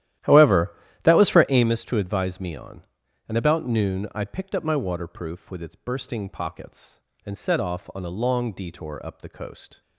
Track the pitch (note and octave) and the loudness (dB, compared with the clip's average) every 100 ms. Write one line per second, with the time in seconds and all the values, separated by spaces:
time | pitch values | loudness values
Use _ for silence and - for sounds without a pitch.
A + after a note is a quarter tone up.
0 | _ _ - D3 C#3+ F#2 F2 - _ _ | _ _ 6 8 8 4 2 -8 _ _
1 | - E3+ G3+ F3+ - C3 A#2 A2+ - A#2 | 4 6 6 6 6 4 4 0 -2 -2
2 | F#2 G2 F#2 F2+ F#2 C#2+ G#1+ G1+ _ _ | 0 -2 -2 -4 -8 -8 -12 -18 _ _
3 | _ _ - A2 C#3+ D#3+ B2 A2+ G2+ F#2+ | _ _ -4 0 0 0 0 0 2 0
4 | G2+ - G#2 - - F#3 D#3 D3+ F#2+ E2+ | -4 -6 -6 -8 -6 -4 -2 -2 -2 -4
5 | E2+ - E2 F2 _ F2 E2 - - B2+ | -6 -8 -8 -8 _ -10 -10 -10 -8 -6
6 | - A2+ G2 - D#2+ - - - - - | -6 -6 -6 -6 -8 -8 -18 -16 -20 -20
7 | _ _ - G2+ - D#3+ F#2+ F2+ - F#2+ | _ _ -12 -8 -2 -2 -2 -4 -8 -8
8 | F2+ F#2 B2 B2 B2 G2 F2+ - D#2 D2 | -6 -2 0 0 -2 -6 -10 -8 -10 -8
9 | D#2+ - E2 - - - - - _ | -10 -12 -18 -12 -12 -12 -20 -20 _